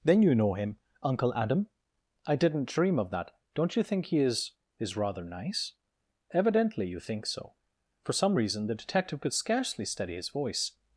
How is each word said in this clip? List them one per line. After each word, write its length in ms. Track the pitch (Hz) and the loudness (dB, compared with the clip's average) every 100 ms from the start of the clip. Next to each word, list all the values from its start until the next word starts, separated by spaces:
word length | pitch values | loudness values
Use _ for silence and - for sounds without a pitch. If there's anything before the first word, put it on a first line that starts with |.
Then 200 | 147 196 | 6 6
you 100 | 196 | 8
know 200 | 120 104 | 6 4
him, 240 | 95 104 104 _ _ | 2 -4 -6 _ _
Uncle 300 | 139 131 123 | -2 2 0
Adam? 320 | 120 110 156 208 _ _ _ _ _ | 0 0 0 0 _ _ _ _ _
I 100 | - | -2
didn't 320 | 147 165 151 131 | 2 2 0 -2
dream 300 | - 190 151 | 0 2 2
of 140 | 92 | 0
that. 200 | 90 - _ _ | -4 -6 _ _
Don't 220 | - 170 | -4 -2
you 80 | 233 | 0
think 240 | 208 190 - | 0 -2 0
he 120 | 160 | 2
is 340 | 131 113 - _ _ _ | 2 0 -6 _ _ _
is 180 | 107 101 | -6 -2
rather 280 | 101 95 | -2 -4
nice?" 500 | 87 87 139 - - _ _ _ _ _ _ | -10 -8 -6 -6 -8 _ _ _ _ _ _
"Evidently 560 | 170 220 214 226 156 92 | 2 2 2 0 -2 -4
you 120 | 90 | -4
think 260 | - 110 - | -6 -6 -6
so." 280 | - - _ _ _ _ _ | -10 -12 _ _ _ _ _
For 100 | - | -6
some 220 | - 196 | 0 2
reason 320 | 165 104 104 107 | 2 2 -2 -4
the 80 | |
detective 460 | 110 - 190 185 151 | -4 -2 -2 -2 -6
could 140 | 143 | -4
scarcely 500 | - - 240 262 - | -4 -2 -2 -2 -6
steady 300 | 101 - 87 | -8 -6 -6
his 140 | 87 - | -6 -6
voice. 440 | 143 135 - - _ _ | -6 -4 -4 -6 _ _